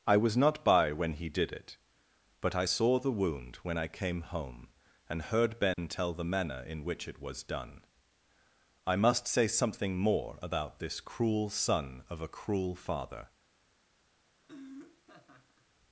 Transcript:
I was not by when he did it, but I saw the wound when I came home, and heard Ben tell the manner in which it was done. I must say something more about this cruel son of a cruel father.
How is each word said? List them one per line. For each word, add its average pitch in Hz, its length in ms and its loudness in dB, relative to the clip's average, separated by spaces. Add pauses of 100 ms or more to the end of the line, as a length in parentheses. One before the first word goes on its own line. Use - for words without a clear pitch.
I 104 100 8
was 110 180 4
not 143 280 4
by 87 280 8
when 80 220 0
he 80 160 -6
did 82 220 0
it, - 260 -12 (640)
but 90 140 0
I 92 100 2
saw 120 360 4
the 135 120 0
wound 78 520 -2
when 85 140 -2
I 80 100 0
came 87 340 -2
home, 71 480 -8 (400)
and 82 120 -4
heard 113 380 0
Ben 87 300 0
tell 90 240 -2
the 82 100 -6
manner 85 400 -2
in 76 220 -8
which 82 220 -4
it 71 140 -12
was 67 220 -8
done. 64 380 -8 (1040)
I 92 80 2
must 113 320 2
say 117 200 4
something 101 500 -2
more 90 440 0
about 80 380 -6
this - 220 -6
cruel 107 480 -2
son 69 600 -2
of 80 120 -8
a 80 60 -6
cruel 92 480 -2
father. 65 540 -6 (2750)